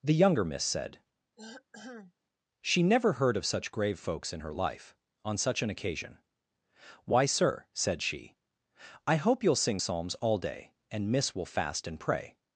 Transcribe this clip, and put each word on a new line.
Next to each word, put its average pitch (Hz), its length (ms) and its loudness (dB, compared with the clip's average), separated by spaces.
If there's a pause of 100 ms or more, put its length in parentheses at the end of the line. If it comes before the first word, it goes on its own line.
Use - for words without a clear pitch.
The 151 120 4
younger 160 280 6
miss 73 200 -2
said, - 360 -4 (1600)
She - 200 2
never 214 320 4
heard 127 220 2
of 95 80 -2
such - 260 -2
grave 104 300 -2
folks - 320 -6
in 82 80 -8
her 76 120 -8
life, 80 440 -4 (280)
on 107 120 -2
such 123 240 0
an 120 80 -2
occasion: 87 520 -6 (840)
Why, 131 220 4
sir, - 480 0
said 87 260 -2
she, - 360 -6 (680)
I 156 120 2
hope 220 260 2
you'll 165 140 4
sing 101 240 -2
psalms 87 380 -4
all 110 220 0
day, - 360 -8 (160)
and 104 200 -4
miss 135 240 0
will 87 120 -4
fast - 420 -4
and 80 100 -8
pray! - 380 -4 (200)